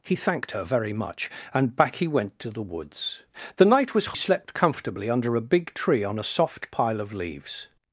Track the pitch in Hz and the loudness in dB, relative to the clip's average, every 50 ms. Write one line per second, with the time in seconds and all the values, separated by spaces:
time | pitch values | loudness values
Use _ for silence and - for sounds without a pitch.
0 | _ - 185 170 - 196 180 135 - - - 104 92 87 131 120 110 107 107 110 | _ -2 -4 0 0 -2 -2 -2 -6 -6 -6 -6 -2 0 0 0 0 0 -2 -4
1 | 104 80 85 - - - - - - - - 135 135 120 127 - 151 127 - - | -4 -4 -4 -8 -8 -8 -10 -16 -16 -2 2 2 2 2 4 4 2 2 4 -2
2 | 180 165 147 131 104 101 _ _ - 117 107 113 107 92 85 82 76 73 - - | -2 2 2 0 0 0 _ _ -10 -8 -6 -6 -8 -6 -6 -8 -8 -8 -10 -10
3 | - - - - _ _ _ - - - - - 190 202 240 277 269 - - 214 | -8 -8 -10 -10 _ _ _ -16 -16 -16 4 6 8 8 8 6 4 2 0 0
4 | 202 - - - - - 180 - - - - - 190 165 135 - - 120 92 95 | 0 0 -4 -4 0 0 0 0 0 -10 0 2 2 2 2 0 -6 -6 -6 -4
5 | 98 113 120 127 117 120 117 117 113 123 180 180 170 - _ - - - 151 113 | -2 0 0 2 2 2 0 0 2 2 2 2 2 -2 _ -4 0 2 2 2
6 | 101 98 107 107 104 - - - 165 - - - - - - - 123 113 110 107 | 2 -2 -4 -4 -4 -2 0 0 0 0 0 -14 -16 -6 -2 0 0 0 0 -2
7 | 104 104 104 98 90 85 73 71 - - - - - _ _ _ _ _ | -6 -6 -6 -6 -6 -6 -8 -10 -12 -14 -14 -14 -14 _ _ _ _ _